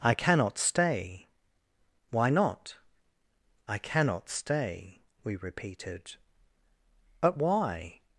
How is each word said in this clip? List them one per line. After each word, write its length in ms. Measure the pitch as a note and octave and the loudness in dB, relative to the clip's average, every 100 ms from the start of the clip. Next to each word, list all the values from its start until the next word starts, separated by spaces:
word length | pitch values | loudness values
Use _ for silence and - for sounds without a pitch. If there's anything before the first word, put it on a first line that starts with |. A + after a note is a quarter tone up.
'I 120 | A#2 | 4
cannot 440 | A#2+ - E3+ G#2+ - | 4 4 4 4 0
stay.' 680 | - - F3 A#2 F#2 F#2 _ _ _ _ _ _ _ _ _ | 0 2 2 0 -6 -14 _ _ _ _ _ _ _ _ _
'Why 180 | A2+ A#2+ | 2 4
not?' 460 | D#3+ F3 F#2 - - _ _ _ _ _ _ _ _ - | 4 2 -2 -14 -20 _ _ _ _ _ _ _ _ -8
'I 120 | G#2 | -8
cannot 500 | - D#3+ D3 F2 - | -2 2 2 0 -6
stay,' 720 | - - D3 A2+ E2+ F#2 - _ _ | -10 -4 -2 -2 -6 -14 -20 _ _
we 120 | A2+ G2 | -8 -6
repeated. 800 | F2+ - G#2 F#2 - F2+ - - _ _ _ _ _ _ _ _ _ _ | -8 -10 -12 -12 -12 -12 -14 -20 _ _ _ _ _ _ _ _ _ _
'But 200 | E3+ C#3+ | 0 2
why?' 640 | D#3+ G#3 D3+ E2+ E2 - _ | 0 2 0 -4 -10 -18 _